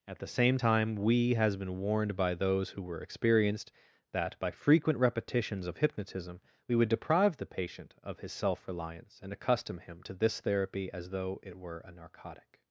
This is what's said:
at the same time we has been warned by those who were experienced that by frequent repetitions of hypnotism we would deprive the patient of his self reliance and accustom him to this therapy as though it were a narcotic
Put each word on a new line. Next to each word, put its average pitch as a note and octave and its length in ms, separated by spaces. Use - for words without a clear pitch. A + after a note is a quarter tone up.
at F#2+ 120
the F#2+ 80
same B2+ 320
time A2 400
we A#2+ 380
has A2 220
been F#2 220
warned G#2 360
by F2+ 200
those F#2+ 360
who F#2+ 120
were E2+ 180
experienced G#2+ 720
that E2+ 280
by F2+ 120
frequent D3+ 480
repetitions A2+ 680
of F2 120
hypnotism F2+ 600
we B2 80
would A#2 140
deprive E3 480
the - 80
patient - 580
of G2 180
his F#2+ 120
self - 340
reliance E2+ 540
and G2 120
accustom G#2 460
him E2+ 240
to - 100
this A2 280
therapy G2 520
as F2+ 160
though F#2+ 340
it F#2+ 140
were E2+ 240
a F2 100
narcotic - 800